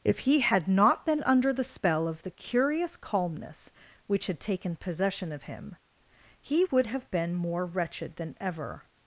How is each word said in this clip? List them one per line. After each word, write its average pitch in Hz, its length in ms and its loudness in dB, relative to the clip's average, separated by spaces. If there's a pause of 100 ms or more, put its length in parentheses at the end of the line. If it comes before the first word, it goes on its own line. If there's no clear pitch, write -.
If 208 160 2
he 285 200 4
had 190 280 2
not 196 380 4
been 311 180 0
under 262 300 4
the 254 100 -2
spell 165 440 0
of 160 160 -6
the 180 80 -8
curious 302 640 0
calmness - 760 -4 (360)
which 202 200 0
had 175 120 -2
taken 180 360 -2
possession 175 560 -2
of 147 120 -10
him - 320 -12 (680)
he 330 300 2
would 254 140 4
have 247 240 -6
been 175 260 0
more 175 300 -2
wretched 170 520 -4
than 160 240 -8
ever. 151 440 -6 (240)